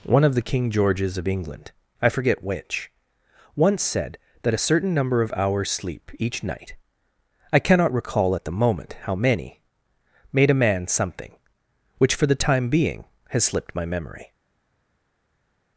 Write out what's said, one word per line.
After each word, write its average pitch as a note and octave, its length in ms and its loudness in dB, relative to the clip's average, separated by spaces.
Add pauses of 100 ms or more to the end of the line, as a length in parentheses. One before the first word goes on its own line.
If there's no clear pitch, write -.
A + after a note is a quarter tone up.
One C#3 200 4
of D3 120 4
the A#2+ 60 2
King B2 300 -2
Georges G2 460 2
of F2+ 100 -4
England F#2 440 -6 (300)
I A#2+ 80 2
forget B2+ 340 0
which - 480 -8 (640)
once F3+ 280 2
said - 340 -4 (260)
that A2+ 100 2
a A2+ 40 -2
certain F3 360 0
number B2+ 280 2
of A2 120 -2
hours' G2 360 0
sleep - 480 -8
each - 260 -4
night - 320 -8 (800)
I D3+ 60 6
cannot F3 340 4
recall G2 420 0
at F2 120 -4
the D#2+ 60 -6
moment G#2 500 0
how G2 140 -4
many G2 460 -2 (680)
made C3+ 180 4
a C#3+ 40 4
man G#2 340 2
something, - 460 -4 (640)
which C3+ 160 4
for D3 140 2
the C#3 80 4
time B2+ 340 0
being A#2+ 360 0 (240)
has A#2 140 2
slipped - 300 -4
my E2+ 120 -4
memory. E2+ 420 -6 (1500)